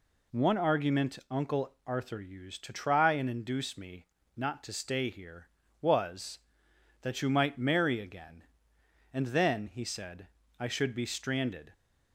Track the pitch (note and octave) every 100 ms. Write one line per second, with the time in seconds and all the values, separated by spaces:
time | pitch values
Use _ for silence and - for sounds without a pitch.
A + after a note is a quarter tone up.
0 | _ _ _ A#2+ D3+ G#3 E3 D#3 C#3+ C#3
1 | C3+ - - C3 C#3+ C#3+ C3 _ - B2+
2 | - A2 F#2+ F#2+ F#2 - - - D3 C#3+
3 | D#3+ D3+ C3 A#2+ A2+ C3 C3 - F#2 F2+
4 | _ _ _ - C3+ D3 - G#2 - C3
5 | B2+ F#2+ F2+ E2+ - _ _ _ D#3 C3+
6 | F2+ F#2+ - - _ _ _ _ _ _
7 | B2+ B2+ C#3 C#3 C#3 C#3+ B2+ E3+ E3 A#2
8 | G2 F#2+ D#2+ E2+ - _ _ _ _ _
9 | _ C3 C3 C#3 F3 A2 G#2 F#2+ A#2 -
10 | F2+ F2 F#2+ _ _ _ B2 - C3+ A#2
11 | A#2 - - C3 C3 F2 D2+ _ _ _
12 | _